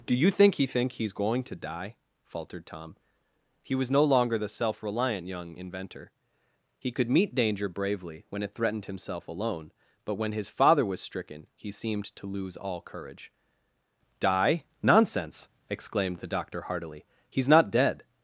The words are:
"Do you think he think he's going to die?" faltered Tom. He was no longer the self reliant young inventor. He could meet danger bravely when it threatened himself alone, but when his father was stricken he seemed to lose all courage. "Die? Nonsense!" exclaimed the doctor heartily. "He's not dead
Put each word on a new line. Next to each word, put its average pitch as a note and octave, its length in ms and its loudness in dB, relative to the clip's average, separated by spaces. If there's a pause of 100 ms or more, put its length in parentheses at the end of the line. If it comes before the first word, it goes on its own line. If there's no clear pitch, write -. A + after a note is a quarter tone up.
"Do B2 100 4
you D3+ 160 6
think G3+ 240 6
he C#3 100 2
think B2+ 280 0
he's A2 200 -2
going A2+ 300 0
to G#2 120 -8
die?" E2+ 400 -8 (280)
faltered E2+ 420 -10
Tom. D#2+ 320 -12 (640)
He - 140 -4
was C3 160 -2
no C#3+ 120 6
longer B2 360 4
the G#2 80 -2
self A2 340 -4
reliant G#2+ 460 -2
young F2 280 -8
inventor. F#2 580 -10 (680)
He B2+ 120 -4
could A#2+ 200 0
meet D3+ 240 4
danger G#2+ 340 0
bravely F#2 640 -6
when G2+ 120 -4
it G#2 120 -6
threatened A2 320 -2
himself F#2 420 -8
alone, E2+ 440 -6 (340)
but G#2 80 -2
when G#2+ 180 -2
his G#2+ 160 -4
father C#3+ 380 4
was F#2 160 -4
stricken D#2 520 -10
he - 160 -10
seemed G#2 460 -6
to - 100 -12
lose G2 300 -6
all F#2 240 -8
courage. D2 500 -14 (880)
"Die? G2 440 4 (180)
Nonsense!" A#2 680 2 (180)
exclaimed F#2+ 520 -4
the F2 120 -8
doctor F2 300 -6
heartily. E2 420 -8 (240)
"He's C3 220 0
not D3+ 200 8
dead A#2 340 2 (200)